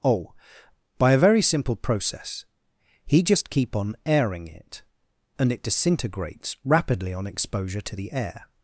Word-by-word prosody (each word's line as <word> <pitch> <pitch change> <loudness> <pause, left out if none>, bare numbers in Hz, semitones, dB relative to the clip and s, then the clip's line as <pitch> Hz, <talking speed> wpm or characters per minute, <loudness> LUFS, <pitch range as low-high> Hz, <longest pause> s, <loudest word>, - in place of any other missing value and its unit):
Oh, - - +1 0.6
by 130 +1 +6
a - - +7
very 210 +9 +7
simple 140 - +2
process; 110 -6 -4 0.6
he 160 +5 +5
just 205 +3 +2
keep 130 -6 -1
on 105 +2 -3
airing 110 - +1
it; 80 0 -18 0.5
and 130 -3 +2
it 120 - -7
disintegrates 110 - -2
rapidly 125 - +1
on 95 +2 -7
exposure 100 0 -4
to 105 - -9
the 100 +1 -9
air. - - -7
120 Hz, 145 wpm, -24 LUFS, 100-150 Hz, 0.6 s, a